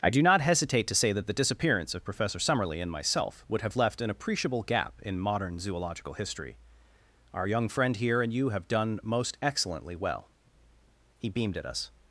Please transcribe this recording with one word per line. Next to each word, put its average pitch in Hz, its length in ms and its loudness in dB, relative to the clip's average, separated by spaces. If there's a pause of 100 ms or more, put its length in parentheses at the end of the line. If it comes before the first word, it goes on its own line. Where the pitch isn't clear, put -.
I 90 60 6
do 135 140 6
not 180 180 6
hesitate 143 460 4
to 98 80 -4
say 110 160 4
that 101 160 0
the 104 60 -2
disappearance 127 600 2
of 92 100 -6
Professor 104 360 -2
Summerlee 92 420 0
and 87 100 -4
myself - 560 -4
would - 140 0
have 107 140 -4
left 120 260 2
an 113 80 -2
appreciable 127 540 -2
gap - 400 -2
in 95 160 -4
modern 95 400 -2
zoological 87 540 -6
history. 76 440 -8 (760)
Our 92 100 -2
young 110 240 0
friend 127 260 0
here 120 280 2
and 117 100 -2
you 131 160 0
have 101 180 -4
done 110 360 0
most 117 400 -2
excellently 117 520 -2
well." 85 320 -4 (920)
He 117 100 -4
beamed 101 260 -2
at 76 120 -6
us - 240 -6 (180)